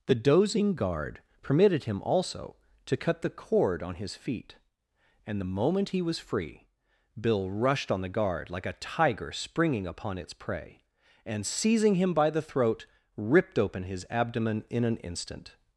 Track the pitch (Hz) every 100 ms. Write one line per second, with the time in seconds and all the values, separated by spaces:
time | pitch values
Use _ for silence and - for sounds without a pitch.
0 | - 123 135 160 208 - 202 147 98 80
1 | 69 - _ _ - 143 202 160 - 98
2 | - 170 - - - - _ _ - 131
3 | - 165 160 - - 220 120 85 85 90
4 | 101 - - 107 - - _ _ _ _
5 | _ _ - 104 92 95 127 190 202 185
6 | 170 165 - 113 78 - _ _ _ _
7 | _ - 113 104 95 101 127 139 - 101
8 | 92 104 104 82 69 90 92 - - -
9 | 156 101 73 - - - 165 120 90 82
10 | 110 92 80 - - 87 - - _ _
11 | _ _ - 107 101 - 220 226 214 180
12 | 185 156 151 156 147 139 117 107 - _
13 | _ - 107 165 180 - 98 98 92 92
14 | 95 117 120 117 113 107 - 120 117 117
15 | 87 85 - - - _ _